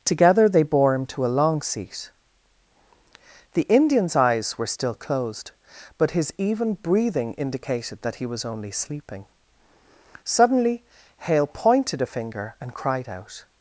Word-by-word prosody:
Together 180 +5 +6
they 165 -5 +5
bore 140 -3 +3
him 130 0 -2
to 130 -1 -4
a - - +2
long 150 +5 +2
seat. 105 -9 -7 1.4
The 165 - 0
Indian's 240 - +4
eyes 120 -5 +2
were 115 - -4
still 125 -3 -3
closed, 120 -1 -6 0.5
but 155 -1 +2
his 165 -4 -2
even 215 +3 -1
breathing 185 - -1
indicated 130 -4 -6
that 115 -2 -5
he 125 - -7
was 120 -1 -6
only 110 -3 -8
sleeping. 105 -6 -7 1.0
Suddenly 240 -1 +3 0.4
Hale 150 -3 +2
pointed 245 - +1
a 125 - 0
finger 115 -3 -9
and 125 -3 -12
cried 130 -2 -4
out. 90 -1 -13
140 Hz, 140 wpm, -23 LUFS, 120-190 Hz, 1.4 s, Together